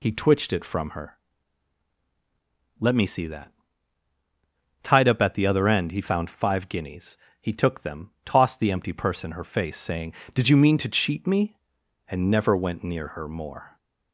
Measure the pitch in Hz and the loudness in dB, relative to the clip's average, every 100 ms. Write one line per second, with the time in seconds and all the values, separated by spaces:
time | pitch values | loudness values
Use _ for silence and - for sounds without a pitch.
0 | 113 107 151 147 - 87 - 85 78 80 | -4 0 2 2 2 -6 -4 -6 -6 -10
1 | 76 _ _ _ _ _ _ _ _ _ | -12 _ _ _ _ _ _ _ _ _
2 | _ _ _ _ _ _ _ _ 113 123 | _ _ _ _ _ _ _ _ 2 2
3 | 95 - 82 76 71 _ _ _ _ _ | 0 -2 -8 -10 -14 _ _ _ _ _
4 | _ _ _ _ _ _ _ _ - 135 | _ _ _ _ _ _ _ _ 2 6
5 | 127 110 98 - 98 98 98 107 85 95 | 6 4 0 2 2 4 4 2 0 -6
6 | - 87 82 - 104 95 95 87 73 73 | -2 -2 -2 -2 -2 -2 -4 -10 -10 -14
7 | - - _ _ - - 131 131 - 73 | -18 -20 _ _ -8 0 0 0 -12 -10
8 | 90 _ - 135 127 - 107 92 90 82 | -16 _ 0 2 2 2 -2 -2 -6 -4
9 | 98 87 82 82 85 - 82 - - 82 | -4 -4 -8 -10 -6 -4 -4 -6 -6 -6
10 | 82 - - - 127 143 151 156 117 - | -8 -12 -6 -2 4 6 6 4 0 -2
11 | - 147 - 196 208 _ _ _ _ _ | -2 -2 -2 0 -2 _ _ _ _ _
12 | _ 92 92 107 107 95 90 85 87 82 | _ -2 2 2 2 0 0 -4 -6 -6
13 | 76 - 78 80 76 65 - _ _ _ | -8 -10 -10 -8 -10 -12 -18 _ _ _
14 | _ | _